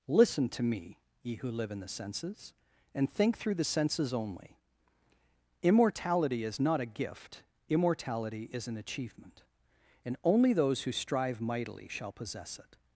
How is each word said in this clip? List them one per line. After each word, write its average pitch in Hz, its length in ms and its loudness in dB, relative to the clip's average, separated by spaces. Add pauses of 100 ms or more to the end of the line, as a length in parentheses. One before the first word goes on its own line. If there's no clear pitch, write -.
Listen 156 420 6
to - 140 -4
me, 101 360 -2 (240)
ye 120 120 -6
who 123 160 -6
live 113 200 -4
in 101 80 -6
the 92 80 -8
senses 110 640 -8 (400)
And 139 160 2
think 220 280 2
through 208 180 -2
the 165 80 0
senses 151 500 0
only: 110 440 -6 (1040)
Immortality 175 800 4
is 110 160 -6
not 147 220 2
a 123 40 -2
gift, - 580 -8 (260)
Immortality 117 800 0
is 123 160 -6
an 113 100 -6
achievement; - 680 -10 (600)
And 123 200 -6
only 233 300 6
those 139 280 2
who 127 100 -4
strive 127 480 -2
mightily 110 480 -4
Shall - 240 -10
possess - 480 -12
it. - 180 -20 (180)